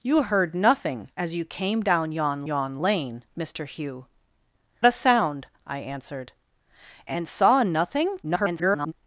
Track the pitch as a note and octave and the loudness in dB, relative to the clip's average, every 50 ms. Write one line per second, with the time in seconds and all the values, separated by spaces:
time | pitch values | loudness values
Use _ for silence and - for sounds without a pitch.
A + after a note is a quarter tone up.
0 | _ A#3+ D4 D#4+ B3+ G3 G#3 G3 F#3 E3 D#3+ F3+ G3 A3+ C4 - - E3 C3 A2+ | _ 2 2 2 2 2 2 2 2 2 0 2 4 4 4 4 -2 -6 -6 -6
1 | G2 C3 _ - F3+ E3 E3 E3+ E3 - - - F#3+ F#3+ A3 A3+ G3+ G3+ F3+ E3 | -10 -12 _ -6 -6 -4 -4 -6 -6 -6 -8 -6 -4 -2 -2 0 2 2 2 2
2 | D#3+ D#3 D#3 D#3+ D#3 D3 C#3+ C#3+ C#3+ D3+ D3 C#3+ C3+ C3+ C3+ C3+ D#3+ G3 G#3+ F3 | 0 -4 -2 -2 -2 -2 -2 -4 -4 -4 -2 -2 -2 -4 -4 -2 0 0 0 0
3 | C#3+ B2 A#2 B2 - _ _ E3+ E3 - - - D3+ C#3 - - D3+ C#3+ C3 B2+ | -2 -6 -8 -12 -14 _ _ -8 -8 -8 -8 -10 -10 -10 -8 -8 -8 -8 -8 -12
4 | C3+ _ _ _ _ _ _ _ _ _ _ _ _ _ _ _ - A#3+ A#3+ - | -16 _ _ _ _ _ _ _ _ _ _ _ _ _ _ _ 4 4 4 6
5 | - C4+ B3 A#3 F#3 D3+ D3 C#3 C3+ - _ _ _ - C#3 C#3 A2 B2 C#3 C3+ | 4 4 4 6 4 0 -2 -6 -10 -14 _ _ _ -10 -8 -8 -6 -8 -10 -10
6 | - - D3+ C3+ B2+ - _ _ _ _ _ _ _ _ _ _ - - - - | -10 -10 -10 -10 -10 -12 _ _ _ _ _ _ _ _ _ _ -20 -20 -20 -20
7 | - - - F3 E3+ - - - G3 G#3 B3 C#4 A#3+ F#3+ D#3+ D#3 E3+ - - F#3+ | -10 -6 -6 -6 -4 -6 0 4 6 6 6 6 4 2 2 2 0 0 0 -2
8 | E4 F#4 G4+ - - D#3 E3+ F#3 G#3 F#3 F3 D#3+ E3+ F#3+ G3+ D3 D3 D#3+ - _ | 0 0 -2 -4 -2 -2 0 0 0 -2 0 0 0 0 2 0 -2 -6 -6 _
9 | _ | _